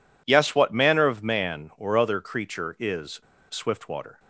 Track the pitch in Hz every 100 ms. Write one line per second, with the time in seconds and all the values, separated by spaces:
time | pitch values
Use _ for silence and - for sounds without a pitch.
0 | _ _ - 143 147 143 - 113 143 156
1 | 147 110 110 110 90 78 78 - 101 110
2 | 113 101 - 120 101 - 82 82 113 87
3 | 76 - _ _ _ - - 110 - 73
4 | - -